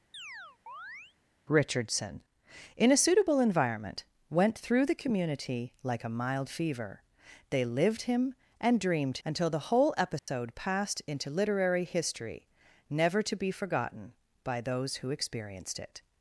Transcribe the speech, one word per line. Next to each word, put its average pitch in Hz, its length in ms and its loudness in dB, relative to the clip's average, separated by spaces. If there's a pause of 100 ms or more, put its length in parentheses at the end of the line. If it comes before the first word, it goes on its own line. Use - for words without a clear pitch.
(1500)
Richardson 120 720 0 (540)
in 240 160 6
a 285 40 8
suitable 339 440 4
environment 123 640 0 (260)
went 190 280 2
through 247 280 2
the 330 100 2
community 156 800 -2 (100)
like 123 200 -2
a 120 60 -4
mild 127 400 -2
fever. 120 540 -6 (480)
They 131 140 2
lived 151 380 2
him, 254 320 0 (240)
and 233 220 4
dreamed 151 420 2
until 160 280 0
the 151 180 -4
whole 269 300 6
episode 135 560 -2
passed 196 500 -2
into 143 240 -6
literary 185 560 2
history, 117 600 -4 (420)
never 165 320 4
to 208 140 -2
be 190 160 -2
forgotten 123 600 -4 (300)
by 123 180 -2
those 127 360 -2
who 127 140 -6
experienced 104 680 -8
it. - 220 -14 (200)